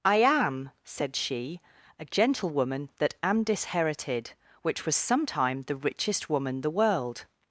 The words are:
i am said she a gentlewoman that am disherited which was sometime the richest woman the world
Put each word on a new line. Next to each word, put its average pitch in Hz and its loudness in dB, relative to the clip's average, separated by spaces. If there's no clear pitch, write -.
i 196 6
am 196 2
said 139 -6
she 135 -4
a 160 -10
gentlewoman 143 0
that - 0
am 208 2
disherited 156 -2
which - -2
was 156 0
sometime 147 0
the 139 -4
richest - -2
woman 135 0
the 151 -2
world 165 0